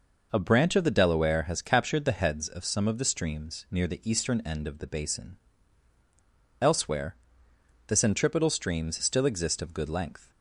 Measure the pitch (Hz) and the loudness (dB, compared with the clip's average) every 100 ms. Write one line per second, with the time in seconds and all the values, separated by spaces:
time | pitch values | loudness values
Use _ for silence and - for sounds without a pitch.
0 | _ _ _ 110 85 113 170 196 160 98 | _ _ _ -2 4 4 4 2 2 6
1 | 90 80 78 80 78 85 - 123 - 156 | 6 6 4 2 0 -6 2 2 2 -2
2 | 143 107 85 76 - 90 - 107 104 113 | -2 0 0 0 -8 -10 -6 0 0 0
3 | 135 - 82 76 78 - - 90 90 87 | -2 -2 -4 -4 -8 -14 -4 -2 0 -2
4 | 110 113 - 117 78 80 76 73 76 78 | -2 -2 0 -2 -2 -4 -6 -8 -8 -6
5 | 76 - 95 90 _ _ _ _ _ _ | -4 -6 -10 -18 _ _ _ _ _ _
6 | _ _ _ _ _ _ 139 165 - 73 | _ _ _ _ _ _ 2 2 0 -2
7 | 73 - _ _ _ _ _ _ - 107 | -4 -10 _ _ _ _ _ _ -2 0
8 | 110 95 151 160 156 - - 82 80 - | 2 2 0 2 0 0 -2 -2 -2 -4
9 | - 127 135 92 82 - 80 82 76 82 | -2 2 0 0 -4 -4 -6 -6 -4 -4
10 | 76 - - _ | -4 -10 -20 _